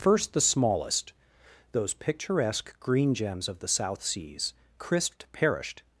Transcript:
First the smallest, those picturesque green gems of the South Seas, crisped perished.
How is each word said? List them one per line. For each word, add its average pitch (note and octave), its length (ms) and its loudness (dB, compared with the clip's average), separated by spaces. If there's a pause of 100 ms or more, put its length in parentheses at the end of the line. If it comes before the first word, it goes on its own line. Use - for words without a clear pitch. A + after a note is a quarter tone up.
First G#3+ 320 4
the D#3 80 2
smallest, G#2+ 720 0 (600)
those G#2+ 200 0
picturesque - 840 -2
green C3+ 340 2
gems G2+ 340 -4
of F#2+ 120 -8
the - 80 -6
South G2 340 -2
Seas, - 540 -6 (240)
crisped - 520 -2
perished. - 520 -2 (160)